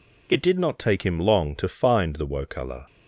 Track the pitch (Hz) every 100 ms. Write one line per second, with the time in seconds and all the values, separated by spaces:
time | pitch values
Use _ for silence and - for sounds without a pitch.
0 | _ _ - - 175 185 175 - 117 98
1 | 98 85 95 104 76 73 92 - 127 113
2 | 85 73 71 69 69 - 65 64 65 _